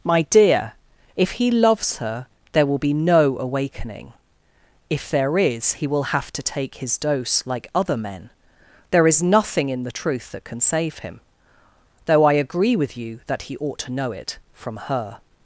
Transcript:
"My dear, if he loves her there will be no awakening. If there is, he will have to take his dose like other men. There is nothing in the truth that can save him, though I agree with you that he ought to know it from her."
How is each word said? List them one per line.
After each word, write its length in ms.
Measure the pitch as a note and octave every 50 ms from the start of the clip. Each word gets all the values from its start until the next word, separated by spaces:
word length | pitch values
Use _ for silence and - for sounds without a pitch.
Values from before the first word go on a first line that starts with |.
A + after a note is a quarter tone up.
| _
"My 200 | F3 E3+ E3 D#3
dear, 500 | _ G#3+ G#3+ G#3+ F#3+ C#3 G#2+ G2+ G#2 - _ _ _ _ _ _ _ _
if 180 | - F#3 - -
he 180 | - A#3+ B3
loves 460 | A#3+ A#3 A3+ A3+ A3 - - - -
her 300 | - A#2+ A2 A2+ A#2+ B2+ _ _ _ _ _ -
there 120 | D#3 D3
will 140 | C#3 C#3+ C#3
be 140 | - C#3+ C#3+
no 440 | D3+ D#3+ F3 F3 E3 D3+ C#3 C3
awakening. 760 | - C3 B2+ C3 C#3 C#3 C3+ - - - A2+ G2+ - C2 - - _ _ _ _ _ _ _ _ _ _ _ _ _ _ _
If 200 | D#3 C#3+ - -
there 280 | - C#3 C3+ C#3 D#3
is, 360 | F#3+ G3 C#3+ A#2+ A#2 - - -
he 140 | - D3+
will 160 | C#3 C#3+ C#3+ C3
have 300 | - - C#3 - - -
to 80 | -
take 340 | - - - D3 C#3 C3 -
his 220 | - C3+ A#2+ -
dose 460 | - - D3+ D3 C3+ B2 - - - -
like 240 | B2+ B2+ A#2+ - - -
other 220 | F3 F#3+ - D3
men. 340 | A#2 A2 G2+ G2 F#2 F2+ A2+ _ _ _ _ _ _ _ _ - _ _ _
There 180 | - F3 E3
is 160 | D#3+ D#3 D#3 E3+
nothing 460 | F3 G3 A3 G#3 - - - C#3+ C#3
in 140 | C3 B2+ B2
the 80 | B2
truth 400 | - - - E3+ C3+ A#2+ - -
that 120 | - G2 _
can 160 | - B2 A#2+
save 400 | - - - D#3+ E3 D#3 - -
him, 220 | - F2+ E2 - _ _ _ _ _ _ _ _ _ _ _ _ _ _ _ _ _
though 160 | - D#3+ D3+ D#3
I 100 | D3 D3
agree 420 | D3 C#3+ - - F3 G3 A#3+ B3
with 220 | F#3+ C#3+ B2 -
you 220 | A#2+ A#2 A2+ A2+ - _
that 160 | - C#3 - -
he 140 | - C#3
ought 220 | - D3+ C#3+ - -
to 120 | - -
know 200 | B2+ C3+ C3+ B2
it 260 | G2+ E2+ - - - - _ _ _
from 240 | - - B2 A2
her." 420 | G#2+ - - C#3 B2+ A2 G2+ G#2+ - _ _ _ _ _